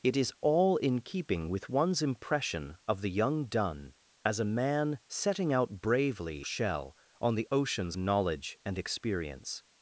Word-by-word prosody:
It 130 +2 +3
is 125 -7 +2
all 180 +5 +6
in 125 -3 +1
keeping 115 - -3
with 95 +2 -4
one's 155 +7 +3
impression 120 - -1
of 105 -3 0
the 100 - -1
young 120 +11 +1
Donne 90 - -2 0.3
as 110 0 +2
a 115 - +2
man 140 +6 +1
setting 190 -7 +1
out 120 -7 +1
bravely 110 - +1
shell - - -2 0.2
on 120 -1 +3
the 110 +1 -1
oceans 125 -11 +1
knowledge 95 -6 0
and 95 -1 -4
experience. 85 - -4
115 Hz, 155 wpm, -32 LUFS, 95-140 Hz, 0.3 s, all